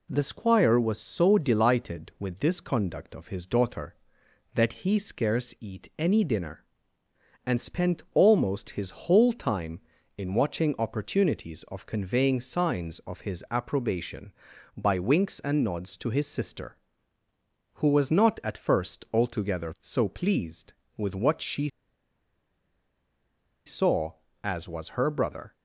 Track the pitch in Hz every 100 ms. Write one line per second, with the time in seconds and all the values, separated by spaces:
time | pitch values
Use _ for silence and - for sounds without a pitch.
0 | - 135 143 - 226 226 131 120 113 104
1 | - - 175 208 131 110 117 127 - 85
2 | - _ 98 92 147 185 - 120 95 80
3 | - - - 92 87 120 120 - 76 _
4 | _ _ _ _ _ - 113 - 185 208
5 | - - 110 117 - - 104 92 - -
6 | 170 214 170 107 78 78 _ _ _ _
7 | _ _ _ _ - 123 - - 180 170
8 | - 147 202 202 110 98 - - 95 -
9 | - 190 240 233 135 98 82 82 _ _
10 | _ - 92 101 147 - 160 - 113 110
11 | - 196 190 110 82 80 - 95 - 110
12 | 95 120 135 131 - 180 175 101 82 82
13 | - 92 - 90 - 117 - 139 120 90
14 | - 73 101 _ - - - - 104 95
15 | 95 160 196 - 143 147 113 87 90 -
16 | 120 123 151 - 110 - 62 _ _ _
17 | _ _ _ _ _ _ _ _ 151 143
18 | 135 170 220 220 110 - - 117 90 -
19 | - 113 120 - 98 90 82 - - -
20 | 104 - 180 170 85 - - _ _ -
21 | 101 95 123 160 - - 147 _ _ _
22 | _ _ _ _ _ _ _ _ _ _
23 | _ _ _ _ _ _ - - 185 95
24 | 80 - _ _ 104 90 82 82 80 -
25 | 143 147 90 69 - _